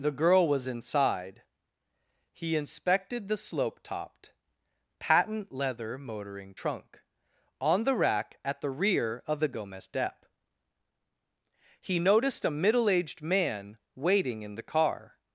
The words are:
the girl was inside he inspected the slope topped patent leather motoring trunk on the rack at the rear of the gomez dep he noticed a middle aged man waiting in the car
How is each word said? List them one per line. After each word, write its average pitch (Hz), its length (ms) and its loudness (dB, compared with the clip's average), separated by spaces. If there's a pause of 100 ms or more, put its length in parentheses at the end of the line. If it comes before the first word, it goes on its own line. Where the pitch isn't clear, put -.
the 143 80 0
girl 170 380 4
was 139 180 2
inside 117 760 -2 (880)
he 165 220 -2
inspected 190 720 -2
the 208 100 0
slope 135 460 -2
topped - 500 -10 (640)
patent 202 540 0
leather 127 480 -4
motoring 101 560 -10
trunk - 500 -8 (580)
on 170 220 2
the 254 140 0
rack 113 480 0
at 143 160 -4
the 143 100 -2
rear 135 560 0
of 151 160 0
the 147 80 2
gomez 101 400 -8
dep - 380 -4 (1500)
he 180 180 0
noticed 214 460 4
a 175 60 2
middle 208 400 2
aged 180 320 0
man 127 560 -2 (160)
waiting 139 480 0
in 104 140 -10
the 113 60 -8
car 110 560 -2 (160)